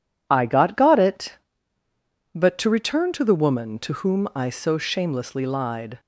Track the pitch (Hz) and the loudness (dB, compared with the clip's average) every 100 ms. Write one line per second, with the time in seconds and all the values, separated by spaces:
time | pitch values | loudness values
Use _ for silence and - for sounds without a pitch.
0 | _ _ _ 135 120 135 175 214 285 285 | _ _ _ 0 4 2 2 4 4 6
1 | 190 - - - _ _ _ _ _ _ | 4 0 -18 -18 _ _ _ _ _ _
2 | _ _ _ 170 180 180 220 220 - 302 | _ _ _ 0 0 2 0 0 0 -2
3 | 359 330 226 175 151 123 113 107 - 147 | -2 -2 0 2 2 0 -4 -10 -8 -4
4 | 190 190 202 135 127 - 165 160 - - | -2 -2 -2 -4 -6 -4 -4 -4 -4 -4
5 | 175 127 120 135 131 135 123 117 113 120 | -2 -4 -6 -6 -4 -4 -6 -6 -10 -14